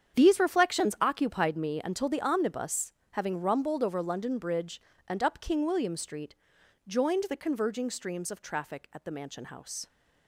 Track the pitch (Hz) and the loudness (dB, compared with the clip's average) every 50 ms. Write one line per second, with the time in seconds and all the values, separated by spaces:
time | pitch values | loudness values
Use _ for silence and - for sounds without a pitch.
0 | _ _ _ 240 277 370 392 - 381 311 - 359 359 359 - - 370 208 - - | _ _ _ 8 8 8 10 8 2 2 6 4 4 4 4 2 2 2 2 2
1 | - 254 294 - 285 247 - - 170 160 156 160 156 151 151 156 - - 185 - | 0 0 2 0 -2 -2 2 2 0 2 2 0 -2 -2 -2 -4 -4 -4 -4 -2
2 | 262 277 285 277 - 262 320 381 339 208 - - - 156 - - - - _ _ | -2 -2 -2 -2 0 0 2 2 2 0 -2 -4 -6 -4 -4 -6 -6 -8 _ _
3 | _ _ - 208 190 196 185 175 175 190 220 269 269 302 302 285 247 202 175 180 | _ _ -6 -4 -2 -2 -2 0 0 2 2 2 2 0 0 0 0 0 0 -2
4 | 170 175 175 190 202 247 262 226 175 175 170 170 170 170 - - _ _ _ _ | -2 -2 -4 -4 -2 -4 -4 -2 -2 -2 -2 -2 -2 -4 -12 -16 _ _ _ _
5 | _ - - 196 240 311 - - - - 330 302 302 320 370 370 254 180 170 160 | _ -6 -2 0 0 -2 -2 -4 -4 -2 0 0 0 0 0 0 0 -2 -4 -6
6 | - - 151 151 151 - - _ _ _ _ _ _ _ _ _ _ 196 185 247 | -8 -8 -8 -10 -10 -10 -14 _ _ _ _ _ _ _ _ _ _ -4 0 0
7 | 269 302 359 381 392 392 285 - - 330 285 220 214 226 208 240 247 247 - - | 2 2 0 0 -2 -2 -6 -4 -2 -4 -2 0 -2 -2 -2 -4 -6 -6 -6 -8
8 | - 190 175 175 180 - 208 - - - - 151 151 - 151 139 - _ - 151 | -8 -6 -6 -6 -6 -8 -10 -10 -10 -6 -6 -6 -6 -6 -12 -12 -12 _ -20 -12
9 | _ 175 156 139 139 135 - - 127 143 135 - - - - - - _ _ _ | _ -8 -8 -8 -10 -10 -12 -12 -12 -14 -14 -16 -14 -12 -12 -12 -12 _ _ _
10 | _ _ _ _ _ | _ _ _ _ _